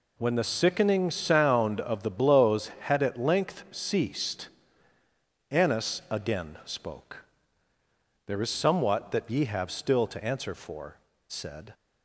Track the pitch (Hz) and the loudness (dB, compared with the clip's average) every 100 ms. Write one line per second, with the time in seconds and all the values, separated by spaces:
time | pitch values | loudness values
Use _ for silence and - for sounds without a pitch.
0 | _ _ 120 120 113 - 180 175 202 196 | _ _ 0 0 -2 2 2 4 2 4
1 | 180 - - 156 147 123 110 104 - 107 | 2 -2 2 4 6 4 2 -2 -4 -4
2 | 107 95 135 139 113 107 - - - 143 | -4 2 6 8 8 4 -4 -12 -2 0
3 | 139 - 127 185 185 - - - - 202 | 0 0 0 0 -2 -10 -16 -10 -2 0
4 | 127 - - - - _ _ _ _ _ | 0 -4 -8 -8 -14 _ _ _ _ _
5 | _ _ _ _ _ 147 175 113 - - | _ _ _ _ _ 2 2 2 -2 -8
6 | - 107 101 98 78 76 - - - 71 | -6 -4 -2 -4 -6 -14 -14 -12 -10 -14
7 | _ - _ _ _ _ _ _ _ _ | _ -20 _ _ _ _ _ _ _ _
8 | _ _ - 101 117 - 147 175 113 104 | _ _ -8 -4 -4 0 2 2 2 0
9 | - 117 - 127 135 104 92 - - 127 | -2 -4 -2 -2 -2 -2 -4 -6 0 0
10 | 110 - 110 131 - 87 - 78 73 - | 0 -4 -6 -6 -8 -10 -12 -12 -12 -16
11 | _ _ _ - 85 73 113 - _ _ | _ _ _ -12 -10 -14 -18 -20 _ _